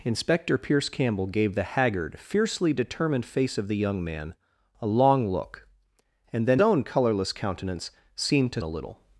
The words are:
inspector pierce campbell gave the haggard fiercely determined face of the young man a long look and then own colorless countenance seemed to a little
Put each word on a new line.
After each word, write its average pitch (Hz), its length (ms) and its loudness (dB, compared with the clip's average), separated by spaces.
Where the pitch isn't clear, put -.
inspector 139 560 0
pierce 143 300 0
campbell 107 380 0
gave 104 260 0
the 98 100 -2
haggard 95 560 -2
fiercely 196 540 0
determined 127 520 0
face - 340 -2
of 101 80 -4
the 107 100 -2
young 101 260 0
man 82 300 -6
a 117 60 -2
long 127 420 4
look - 380 -6
and 117 140 0
then 131 140 4
own 202 240 4
colorless 110 480 0
countenance 92 580 -6
seemed 131 380 0
to 117 100 -4
a 82 60 -4
little 80 340 -8